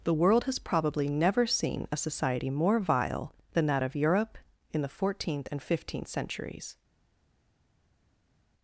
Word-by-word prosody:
The 165 - +2
world 195 +9 +5
has 265 -1 0
probably 150 -4 0
never 175 +11 +3
seen 245 +2 0
a 150 - -1
society 135 -4 -1
more 170 +12 +3
vile 195 - 0 0.2
than 165 -2 +3
that 135 -2 +2
of 130 +2 -4
Europe 180 +9 +2 0.3
in 155 - -1
the 140 - -3
fourteenth 170 -6 -3
and 145 -2 -5
fifteenth 170 +1 -3
centuries. - - -6
160 Hz, 140 wpm, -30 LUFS, 145-195 Hz, 0.3 s, world